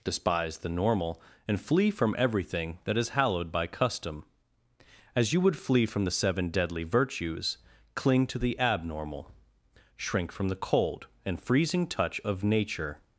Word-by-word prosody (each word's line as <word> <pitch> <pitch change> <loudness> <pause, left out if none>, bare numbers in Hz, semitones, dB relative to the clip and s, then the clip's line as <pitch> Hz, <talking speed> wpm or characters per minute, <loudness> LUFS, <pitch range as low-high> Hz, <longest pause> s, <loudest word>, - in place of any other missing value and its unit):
Despise 80 -1 -1
the 85 - -6
normal, 85 -2 0 0.3
and 105 -4 0
flee 195 +7 +4
from 120 - +1
everything 90 -8 -1
that 105 0 0
is 120 0 +1
hallowed 95 -12 +1
by 85 0 0
custom, 75 -2 -2 0.9
as 120 +2 +2
you 175 - +4
would 190 -4 +4
flee 125 -4 +3
from 105 -3 -1
the 90 - 0
seven 95 -2 +1
deadly 85 -2 -1
virtues. 85 -4 0 0.4
Cling 130 -1 +4
to - - -6
the 125 0 -1
abnormal. 75 - -1 0.6
Shrink 85 -4 -2
from 100 -2 -2
the 95 - -3
cold - - 0 0.2
and 95 -4 -4
freezing 165 +7 +2
touch 175 - -1
of 100 -2 -3
Nature. 105 -8 0
100 Hz, 155 wpm, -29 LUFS, 85-125 Hz, 0.9 s, flee